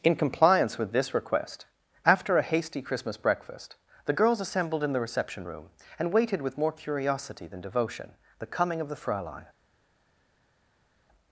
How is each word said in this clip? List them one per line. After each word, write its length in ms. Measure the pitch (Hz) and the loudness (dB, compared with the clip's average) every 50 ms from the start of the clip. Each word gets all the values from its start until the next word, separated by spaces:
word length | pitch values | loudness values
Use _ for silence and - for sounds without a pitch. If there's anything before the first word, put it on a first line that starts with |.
| - | 6
In 120 | 165 170 | 4 4
compliance 640 | - 156 135 - - 160 175 190 180 135 107 - - | 4 2 0 4 6 6 8 8 6 4 0 0 -4
with 140 | 113 101 107 | -4 0 2
this 200 | 123 131 - - | 0 0 2 -2
request, 540 | 117 - - - 76 71 - - - - _ _ _ _ _ _ _ _ | -4 -2 0 -2 -2 -2 -4 -12 -18 -20 _ _ _ _ _ _ _ _
after 320 | 156 185 190 - - 185 160 | 6 6 6 2 0 0 2
a 40 | 131 | 2
hasty 380 | - 156 165 160 - - 147 | 2 -2 -2 -2 -4 -8 -8
Christmas 360 | 127 - 135 120 - 117 107 | -6 -4 -6 -4 -4 -8 -10
breakfast, 580 | - - 107 98 - - - - - - - - _ _ _ - - _ | 0 2 2 2 2 -4 -14 -14 -14 -16 -20 -20 _ _ _ -20 -8 _
the 100 | - 147 | -2 2
girls 240 | 147 214 233 240 202 | 4 4 2 2 0
assembled 420 | 196 - - 190 170 160 160 156 147 | -4 -4 -2 -2 -2 0 -2 -2 0
in 100 | 143 135 | 0 0
the 60 | 127 | 0
reception 460 | 117 113 - 120 110 - - 104 90 | -2 -2 -2 -4 -4 -4 -8 -10 -8
room, 220 | 87 80 76 78 87 _ _ - - - - | -8 -10 -10 -12 -16 _ _ -20 -20 -8 -4
and 160 | 160 170 180 | -4 2 2
waited 260 | 220 240 226 208 160 | 2 2 2 -2 -2
with 160 | 139 131 123 | -2 -4 -2
more 160 | 143 151 160 | 0 -2 -2
curiosity 760 | - - - 151 147 139 135 139 139 135 - - - - 85 82 | -2 -4 -6 -4 -4 -2 0 0 0 -2 -4 -12 -12 -12 -12 -10
than 120 | 95 92 | -10 -10
devotion 520 | 90 98 104 123 117 110 - - - - - _ _ _ _ _ | -10 -2 0 0 0 0 -4 -10 -12 -14 -16 _ _ _ _ _
the 80 | 110 | -12
coming 340 | - - - 175 180 170 160 | -8 -2 -2 -2 -2 -2 -4
of 80 | 156 143 | -6 -6
the 80 | 147 | -8
Fräulein. 480 | - - 127 107 98 90 80 71 80 82 82 _ _ _ _ _ _ _ _ _ _ _ _ _ _ _ _ _ _ _ _ _ _ _ _ _ _ _ _ _ _ _ _ _ _ _ _ | -6 -4 -4 -4 -4 -4 -8 -12 -14 -16 -18 _ _ _ _ _ _ _ _ _ _ _ _ _ _ _ _ _ _ _ _ _ _ _ _ _ _ _ _ _ _ _ _ _ _ _ _